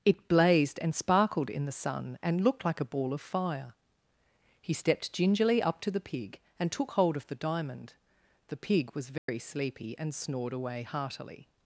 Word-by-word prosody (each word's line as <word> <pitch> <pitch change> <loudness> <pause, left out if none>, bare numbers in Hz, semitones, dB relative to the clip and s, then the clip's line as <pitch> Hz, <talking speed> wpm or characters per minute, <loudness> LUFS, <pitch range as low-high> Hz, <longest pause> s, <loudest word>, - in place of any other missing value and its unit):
It 200 - +4
blazed 165 -4 +6
and 165 -2 0
sparkled 185 -5 +3
in 145 - -3
the 140 - -5
sun 130 -2 -5
and 175 +1 +1
looked 255 -3 +3
like 165 -2 0
a - - 0
ball 135 +1 -2
of 145 - -5
fire. 150 -10 -4 0.8
He - - -3
stepped - - 0
gingerly 220 +6 +4
up 165 -3 0
to 205 - -1
the 200 0 -2
pig, 120 - -9 0.2
and 175 -1 0
took 280 -1 -2
hold 175 -6 +3
of 140 - -10
the 140 - -7
diamond; 155 -5 -5 0.5
the 150 - -8
pig 145 - 0
was 140 -3 -6
very 135 -4 -5
sleepy 120 -2 -6
and 155 -2 -4
snored 130 -4 -4
away 125 -1 -5
heartily. 135 +2 -8
150 Hz, 185 wpm, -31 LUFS, 135-180 Hz, 0.8 s, blazed